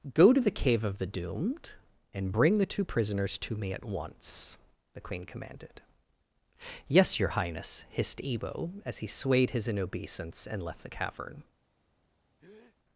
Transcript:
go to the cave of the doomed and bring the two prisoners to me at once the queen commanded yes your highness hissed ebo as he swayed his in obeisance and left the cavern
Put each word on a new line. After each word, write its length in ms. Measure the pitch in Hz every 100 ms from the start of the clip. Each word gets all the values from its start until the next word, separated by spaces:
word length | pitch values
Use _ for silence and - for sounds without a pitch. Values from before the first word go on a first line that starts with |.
| 143
go 180 | - 190
to 80 | 262
the 100 | 240
cave 320 | - 131 113
of 140 | 107 98
the 80 |
doomed 680 | 92 92 87 98 190 320 - - _ _ _
and 220 | 98 95
bring 280 | 98 147 202
the 80 | 98
two 180 | -
prisoners 560 | 196 - 104 101 98 -
to 180 | - 107
me 160 | 101
at 100 | 95
once 760 | 113 95 80 - - - - - _ _ _
the 80 | -
queen 240 | - 90
commanded 560 | 95 107 - - - - _ _ _ _ _ _ _ _ - - -
yes 320 | 147 185 -
your 100 | 98
highness 560 | - 90 78 - - -
hissed 320 | - 107 -
ebo 500 | 139 117 - - 165 196
as 140 | 127 -
he 80 | 104
swayed 440 | - 131 131 127
his 160 | 120 107
in 120 | 101
obeisance 680 | 90 92 82 - 82 - -
and 140 | 107
left 220 | 85 -
the 80 | -
cavern 560 | - 92 - - - - _ _ _ _ _ _ _ _ _ 170 214 240 _ _